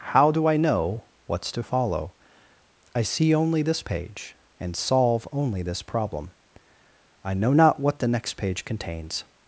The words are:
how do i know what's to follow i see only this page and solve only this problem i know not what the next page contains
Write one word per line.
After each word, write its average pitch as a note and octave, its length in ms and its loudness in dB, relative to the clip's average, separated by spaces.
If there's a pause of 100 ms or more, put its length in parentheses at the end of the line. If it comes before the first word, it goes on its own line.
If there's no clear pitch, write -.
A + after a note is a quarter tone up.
how C#3+ 280 4
do D#3 160 2
i D#3 100 4
know A2 460 0 (240)
what's - 240 -4
to A#2+ 100 -4
follow G2 540 -2 (800)
i A#2+ 80 0
see D#3 320 2
only D#3+ 260 2
this D#3+ 220 -2
page - 560 -8 (200)
and F2+ 160 -6
solve A#2+ 600 2
only C3 280 -2
this F2 220 -4
problem F#2+ 480 -4 (920)
i F#2+ 80 -2
know G#2 180 2
not D3+ 300 6
what C#3 180 0
the B2 80 0
next A#2+ 280 -2
page F#2+ 280 -4
contains E2 640 -8 (220)